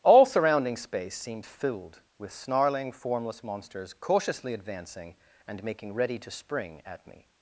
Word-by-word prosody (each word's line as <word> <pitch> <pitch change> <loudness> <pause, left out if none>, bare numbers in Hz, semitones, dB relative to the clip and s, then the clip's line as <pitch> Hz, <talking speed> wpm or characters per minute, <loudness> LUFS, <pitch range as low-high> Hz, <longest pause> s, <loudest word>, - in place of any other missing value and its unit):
All 265 +2 +13
surrounding 150 - +3
space 95 -2 -6
seemed 110 -3 -8
filled 95 - -6 0.2
with - - -12
snarling, 135 0 +1
formless 120 -3 -5
monsters, 100 -3 -9
cautiously 175 -10 0
advancing 90 -5 -11 0.3
and 100 -2 -10
making 105 -2 -8
ready 125 0 0
to - - -14
spring 80 -3 -7
at - - -14
me. - - -23
115 Hz, 145 wpm, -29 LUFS, 100-130 Hz, 0.3 s, All